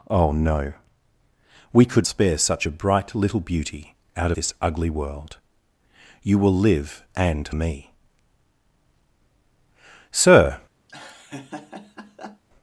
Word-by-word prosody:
"Oh, 85 -4 +2
no! 75 -2 -2 1.0
We 120 +1 +8
could 125 - +1
spare - - 0
such - - +1
a 85 - -4
bright 100 +7 -2
little 100 -3 -1
beauty 75 -4 -8 0.2
out 90 -1 -2
this - - -3
ugly 85 0 -3
world! 75 0 -10 0.9
You 100 0 +2
will 100 -1 +3
live, 90 -7 0
and 80 -6 -3
me!" 75 -2 -7 2.2
"Sir!" - - +6
80 Hz, 95 wpm, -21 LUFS, 75-100 Hz, 2.2 s, We